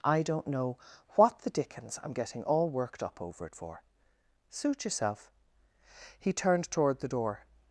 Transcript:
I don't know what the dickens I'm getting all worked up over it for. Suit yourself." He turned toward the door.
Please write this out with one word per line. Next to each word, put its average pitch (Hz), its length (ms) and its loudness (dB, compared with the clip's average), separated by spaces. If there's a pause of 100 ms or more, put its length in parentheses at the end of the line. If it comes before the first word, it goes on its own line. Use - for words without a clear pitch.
I 156 200 4
don't 156 240 -2
know 127 320 -2 (300)
what 226 340 6
the - 80 -2
dickens - 520 -6
I'm 139 100 -6
getting 120 300 -6
all 160 260 4
worked 127 340 -4
up - 180 -8
over 87 240 -8
it 80 100 -14
for. 82 300 -12 (640)
Suit - 360 -4
yourself." 107 440 -4 (880)
He - 140 0
turned 180 400 2
toward 139 300 2
the 139 80 -6
door. 113 400 -2 (240)